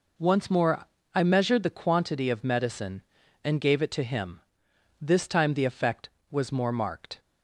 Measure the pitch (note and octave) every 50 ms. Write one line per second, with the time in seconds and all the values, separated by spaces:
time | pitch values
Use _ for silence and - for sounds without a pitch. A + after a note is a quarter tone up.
0 | _ _ _ _ E3 F3 F#3+ G3+ - - F#3+ F3 E3+ D#3+ D#3 - - _ _ _
1 | _ _ - F#3 F3 F3 F#3 G3 G3 F#3 B3 A#3+ F#3 E3+ - - - F3 E3 F3
2 | E3+ - D#3 C3+ C3+ B2+ A#2+ G#2+ - B2+ B2 A#2+ A#2+ A#2+ - - G#2 F#2 F#2+ G2
3 | _ _ _ _ _ _ _ _ - D3 D3+ D3 - C#3+ C#3+ C#3 D3+ - - -
4 | C3+ A#2 C3+ A2+ G2 F2+ F2 F2 _ _ _ _ _ _ _ _ _ _ _ _
5 | D3+ C#3+ F3 F3+ - - - F3 D#3 D3 C#3+ C#3+ C3 B2+ - - - A#2+ A2+ _
6 | - - _ _ _ _ C3+ C#3+ C3+ - C#3 C3 B2 A#2+ A#2+ A#2 G#2+ F#2+ E2 -
7 | - _ - _ _ _ _ _